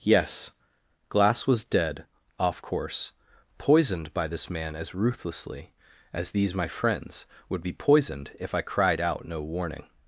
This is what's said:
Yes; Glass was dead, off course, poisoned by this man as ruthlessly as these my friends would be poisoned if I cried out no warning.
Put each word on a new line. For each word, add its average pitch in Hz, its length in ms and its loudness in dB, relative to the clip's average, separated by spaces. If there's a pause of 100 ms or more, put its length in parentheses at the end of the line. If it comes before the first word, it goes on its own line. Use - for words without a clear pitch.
Yes; - 480 4 (600)
Glass 101 360 4
was 123 180 4
dead, 82 420 0 (340)
off 90 240 0
course, - 500 -4 (460)
poisoned 117 560 2
by 82 160 -2
this 80 200 -4
man 80 280 -4
as 82 180 -8
ruthlessly 90 760 -4 (420)
as 90 180 -4
these 98 240 2
my 87 140 -2
friends - 560 -4 (240)
would 90 120 -4
be 87 120 -6
poisoned 76 680 2
if - 160 -6
I 87 60 0
cried 87 400 2
out 85 240 -2
no 82 160 -6
warning. 80 480 -6 (180)